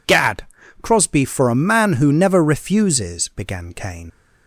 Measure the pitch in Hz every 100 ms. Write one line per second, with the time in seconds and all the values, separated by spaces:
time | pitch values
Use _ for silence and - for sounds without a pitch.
0 | - 165 131 101 - _ - - - 226
1 | - 151 131 - 123 120 175 226 214 135
2 | 147 151 190 185 151 147 - 202 202 151
3 | 90 85 - - 95 95 87 - 98 85
4 | 82 _ _ _